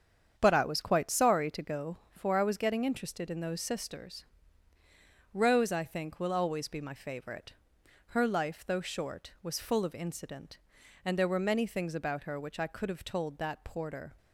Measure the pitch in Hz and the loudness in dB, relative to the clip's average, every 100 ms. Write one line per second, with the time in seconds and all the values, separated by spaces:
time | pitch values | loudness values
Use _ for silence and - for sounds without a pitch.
0 | _ _ _ _ 208 160 131 156 - 170 | _ _ _ _ 6 8 4 -2 2 2
1 | - - 247 180 151 - 156 147 151 175 | 4 4 6 6 2 -4 -6 -6 -6 -10
2 | _ - 196 190 202 202 220 226 247 254 | _ -6 0 4 2 2 0 2 0 -2
3 | 180 - 170 165 165 170 - - - - | -8 -8 -6 -4 -4 -4 -4 -4 -6 -10
4 | - - - - - _ _ _ _ - | -12 -16 -18 -20 -20 _ _ _ _ -20
5 | - _ _ 190 233 247 226 170 160 175 | -20 _ _ 4 6 6 4 0 -4 -6
6 | 156 - 180 185 175 156 147 156 143 139 | -8 -4 0 2 0 0 -4 -6 -8 -10
7 | - 127 120 117 - - _ _ _ - | -8 -10 -8 -12 -12 -20 _ _ _ -20
8 | _ 233 240 185 156 165 - 185 - - | _ 2 4 2 0 -4 -4 -4 -2 -6
9 | 139 85 - - 175 - - 226 180 - | -6 -8 -14 -10 -8 -6 0 0 0 -4
10 | 170 - - 139 135 - _ - - - | -8 -8 -10 -12 -14 -20 _ -20 -20 -8
11 | 185 185 185 185 196 220 226 196 170 156 | -2 2 2 2 2 2 0 -2 -4 -2
12 | 147 143 - 143 147 - 160 - 202 175 | -4 -4 -6 -8 -6 -4 -4 -4 -6 -6
13 | - 185 156 143 156 147 - 170 160 143 | -4 -4 -4 -4 -4 -4 -8 -6 -6 -6
14 | 139 - _ | -12 -16 _